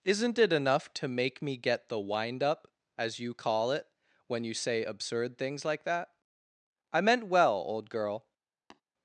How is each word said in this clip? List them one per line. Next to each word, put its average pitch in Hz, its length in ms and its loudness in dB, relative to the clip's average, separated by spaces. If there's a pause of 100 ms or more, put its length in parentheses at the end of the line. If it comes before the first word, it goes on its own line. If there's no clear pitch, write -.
"Isn't 214 360 0
it 214 120 4
enough 143 440 2
to - 120 -6
make 127 340 -2
me 139 160 -4
get 120 300 -2
the 113 120 -4
wind 110 420 -4
up, 147 260 -2 (300)
as 117 220 -4
you 120 140 -6
call 113 380 0
it, 147 160 -4 (400)
when 117 160 -4
you 113 100 -6
say 113 300 -2
absurd 120 540 -4
things 135 260 -6
like 156 200 -4
that?" 170 260 -4 (840)
"I 160 100 4
meant 226 260 4
well, 175 260 6
old 104 360 -4
girl!" 107 380 -4 (760)